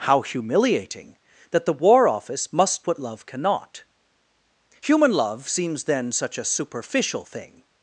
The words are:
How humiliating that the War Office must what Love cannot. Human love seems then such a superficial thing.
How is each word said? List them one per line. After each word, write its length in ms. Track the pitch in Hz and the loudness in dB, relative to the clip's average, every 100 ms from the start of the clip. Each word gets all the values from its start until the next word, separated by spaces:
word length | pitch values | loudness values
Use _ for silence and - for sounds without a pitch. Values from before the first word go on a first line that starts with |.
How 160 | - 139 | 4 2
humiliating 920 | - 131 110 165 254 160 - - 113 _ _ _ _ | 2 -6 0 2 2 0 -4 -16 -18 _ _ _ _
that 160 | 170 175 | -2 -2
the 60 | |
War 340 | 139 175 247 214 | 2 6 6 6
Office 440 | 107 - 135 - | 0 -6 -10 -4
must 320 | 156 196 - - | 0 0 0 -4
what 120 | 165 | -6
Love 280 | 123 110 - | -6 -12 -14
cannot. 580 | 127 180 175 - - _ _ _ _ _ _ _ _ _ _ | -6 -4 -4 -8 -20 _ _ _ _ _ _ _ _ _ _
Human 320 | - 311 294 | 0 4 4
love 380 | 175 110 113 139 | 4 0 -4 -6
seems 340 | - 170 151 | -4 -4 -4
then 280 | - 139 120 | -2 -2 -2
such 260 | - 131 - | -4 -6 -6
a 80 | 110 | -6
superficial 800 | - 147 120 - 269 - 110 | -6 -6 -10 -4 -2 -2 -6
thing. 420 | - 117 - _ _ _ | -10 -16 -16 _ _ _